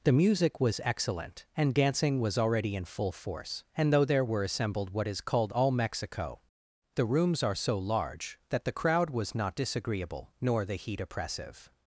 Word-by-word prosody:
The 150 - +6
music 175 +3 +5
was 120 -6 +2
excellent, - - -3
and 145 -4 +2
dancing 140 0 +4
was 110 -5 0
already 110 -2 +2
in 95 -2 -5
full - - -3
force. - - -7
And 155 -2 +4
though 145 0 +8
there 135 -2 +3
were 110 -4 0
assembled 100 0 -2
what 105 +2 -2
is 100 -3 -3
called 115 -4 +1
all 125 +5 +4
Mexico, 120 -5 -3 0.5
the 130 - +3
rooms 160 +5 +2
are 100 - +2
so 100 - 0
large, 110 +4 -3
that - - -2
the - - 0
crowd 165 0 +2
was 115 -5 -3
not 100 -5 -2
disagreeable, 110 -8 -4
nor 120 -4 +1
the 100 0 -4
heat 100 +2 -6
oppressive. - - -7
115 Hz, 180 wpm, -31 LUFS, 105-140 Hz, 0.5 s, though